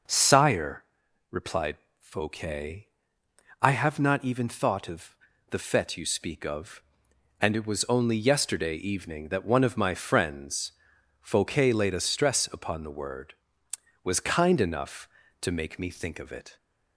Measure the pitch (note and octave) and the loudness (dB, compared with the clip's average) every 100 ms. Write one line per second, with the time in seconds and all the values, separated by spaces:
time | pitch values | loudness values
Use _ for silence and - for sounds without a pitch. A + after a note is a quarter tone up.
0 | - - - C#3 D3 F#2 D2 - _ _ | 0 2 8 8 8 2 -2 -8 _ _
1 | _ _ _ G2 - F2+ D2+ D2 _ _ | _ _ _ -8 -4 -2 -2 -6 _ _
2 | - - D2+ - E2+ D2 D2 F#2 - _ | -12 -6 -6 -6 -6 -6 -8 -10 -16 _
3 | _ _ _ _ _ - B2+ B2+ D3 D3 | _ _ _ _ _ 2 2 4 0 2
4 | C#3+ C#3 C3 B2 A#2 - C3 G2 - E2 | 2 2 0 -2 -4 0 0 0 -6 -12
5 | - _ _ _ _ G2 - A#2+ - - | -14 _ _ _ _ -6 0 0 0 -6
6 | D#2 - F2+ D#2 D2+ D2+ - - _ _ | -6 -6 -6 -8 -6 -6 -10 -18 _ _
7 | _ _ _ _ G#2 A2 G#2+ G#2 - B2 | _ _ _ _ 2 2 -2 -2 2 2
8 | A#2+ A2+ A2+ C#3+ - G2 E2 D#2+ G2 G2 | 4 2 2 2 0 -2 -2 -2 -4 -4
9 | E2+ D#2 D#2 F#2 F#2 B2 B2+ - F#2+ E2+ | -6 -10 -4 -4 2 4 4 2 0 -2
10 | - B2+ D#2+ C#2+ C#2+ - - _ _ _ | 2 2 2 -4 -8 -8 -8 _ _ _
11 | _ _ - G#2 F#2+ - C3 A2 G2+ F2+ | _ _ 0 2 2 2 2 4 0 0
12 | - - D3 - - - - D#2+ D#2 D2 | -2 0 0 0 -4 -6 -8 -8 -8 -8
13 | C#2 C2 C2+ - _ _ _ - _ _ | -8 -10 -14 -20 _ _ _ -14 _ _
14 | F2+ F2+ - - F3 E3+ F#2 D#2 C#2 - | -2 -2 0 4 4 4 2 -2 -6 -10
15 | - _ _ _ - E2+ D#2+ - F2+ - | -18 _ _ _ -4 -2 -4 -6 -8 -6
16 | F2 - - - - - _ _ _ | -10 -8 -12 -12 -14 -20 _ _ _